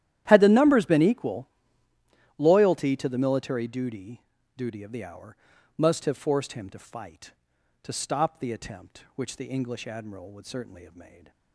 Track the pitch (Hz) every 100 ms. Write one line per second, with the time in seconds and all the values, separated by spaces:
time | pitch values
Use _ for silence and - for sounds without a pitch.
0 | _ _ - 214 202 220 294 269 170 156
1 | 170 240 127 98 - _ _ _ _ _
2 | _ _ _ - 147 190 202 165 143 131
3 | 139 123 135 135 - 127 117 123 127 107
4 | 95 120 _ _ _ - 120 107 101 120
5 | 90 85 101 _ _ _ _ - 160 156
6 | - 131 156 143 135 - 98 107 - 117
7 | 98 85 - _ _ _ _ _ - -
8 | - 143 156 _ 123 110 - 98 92 -
9 | _ - 123 - 123 131 120 117 123 113
10 | 107 98 92 101 101 131 104 85 87 87
11 | 87 85 80 _ _